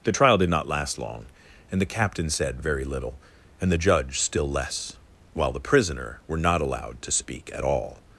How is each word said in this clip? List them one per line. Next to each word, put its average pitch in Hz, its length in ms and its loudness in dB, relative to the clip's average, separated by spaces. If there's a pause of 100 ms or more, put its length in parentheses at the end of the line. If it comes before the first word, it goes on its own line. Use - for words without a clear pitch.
The 113 80 2
trial 120 280 8
did 90 120 4
not 78 180 0
last 73 300 -2
long, 57 280 -10 (440)
and 95 120 0
the 95 40 2
captain 90 440 -2
said 65 320 -2
very 69 220 -2
little, 65 360 -6 (400)
and 92 120 2
the 85 60 4
judge 82 440 2
still 73 300 -2
less, - 500 -6 (340)
while 71 180 0
the 65 80 -6
prisoner 67 680 0
were 80 100 -2
not 85 240 2
allowed 60 400 -6
to - 100 -8
speak - 420 -6
at - 120 -6
all. 65 380 -2 (180)